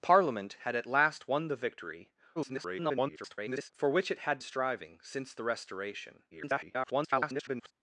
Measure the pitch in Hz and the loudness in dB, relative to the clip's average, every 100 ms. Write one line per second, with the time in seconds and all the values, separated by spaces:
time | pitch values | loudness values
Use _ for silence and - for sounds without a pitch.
0 | - 185 170 113 98 - 127 120 117 135 | 10 8 8 0 -6 -6 -2 -2 2 6
1 | 151 147 - 143 160 131 120 - 85 80 | 6 4 -2 0 0 -2 -2 -4 -12 -12
2 | 95 _ - - 131 - 175 185 160 135 | -18 _ -10 -8 -6 -6 -6 -2 0 2
3 | 139 156 101 - 107 131 - - 147 160 | 0 -2 -12 -8 -4 -4 -6 0 2 4
4 | 185 185 - 139 - 135 131 113 80 82 | 2 -2 0 -2 -2 -2 -2 -2 -8 -16
5 | - 139 131 - 117 113 - 95 101 98 | -10 -8 -8 -4 -2 -2 -4 -8 -6 -8
6 | - - _ 82 - 139 87 127 131 131 | -14 -18 _ -14 -4 -4 -2 -6 0 0
7 | 156 135 147 139 - 127 - _ | 2 2 2 -2 -4 -6 -6 _